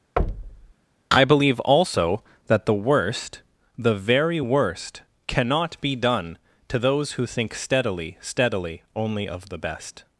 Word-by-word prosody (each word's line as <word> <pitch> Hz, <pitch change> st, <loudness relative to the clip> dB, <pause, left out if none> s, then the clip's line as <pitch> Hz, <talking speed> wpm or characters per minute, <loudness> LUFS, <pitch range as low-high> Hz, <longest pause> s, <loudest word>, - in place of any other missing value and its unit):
I 130 Hz, +1 st, +8 dB
believe 140 Hz, -3 st, +5 dB
also 135 Hz, -, +3 dB, 0.2 s
that -, -, +3 dB
the 105 Hz, -3 st, +1 dB
worst -, -, 0 dB, 0.3 s
the 115 Hz, -2 st, +2 dB
very 140 Hz, -, +2 dB
worst 140 Hz, +1 st, -1 dB, 0.3 s
CANNOT 150 Hz, +7 st, 0 dB
be 140 Hz, -2 st, -1 dB
done 115 Hz, -9 st, -1 dB, 0.3 s
to 125 Hz, -, -1 dB
those 140 Hz, +3 st, 0 dB
who 125 Hz, -2 st, -3 dB
think 115 Hz, -2 st, -4 dB
steadily 95 Hz, -10 st, -2 dB
steadily 100 Hz, -10 st, -2 dB
only 110 Hz, -2 st, -3 dB
of 90 Hz, +3 st, -11 dB
the 90 Hz, -, -11 dB
best. -, -, -9 dB
120 Hz, 130 wpm, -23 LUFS, 100-135 Hz, 0.3 s, I